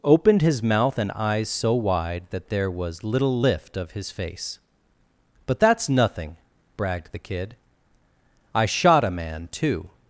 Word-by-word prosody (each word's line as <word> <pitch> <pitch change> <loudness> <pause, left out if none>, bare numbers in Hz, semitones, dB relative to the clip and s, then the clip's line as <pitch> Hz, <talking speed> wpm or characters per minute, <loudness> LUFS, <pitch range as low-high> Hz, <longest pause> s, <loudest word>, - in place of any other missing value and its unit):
opened 165 +8 +6
his 155 -7 +2
mouth 115 +4 +2
and 105 -4 -1
eyes 110 0 -1
so 115 0 +1
wide 90 -7 -1
that 95 -1 -9
there 100 -3 -1
was 85 -2 -7
little 130 +2 0
lift 130 -6 0
of 90 -4 -6
his 100 -2 -8
face. - - -8 0.9
"But 130 - -1
that's 225 -3 +5
nothing," 95 - +1 0.4
bragged 90 -4 -5
The - - -9
Kid. 95 +5 -8 1.0
"I 110 0 +3
shot 160 - +6
a - - +1
man, 85 -1 -8
too." - - -2
105 Hz, 155 wpm, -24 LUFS, 90-130 Hz, 1.0 s, opened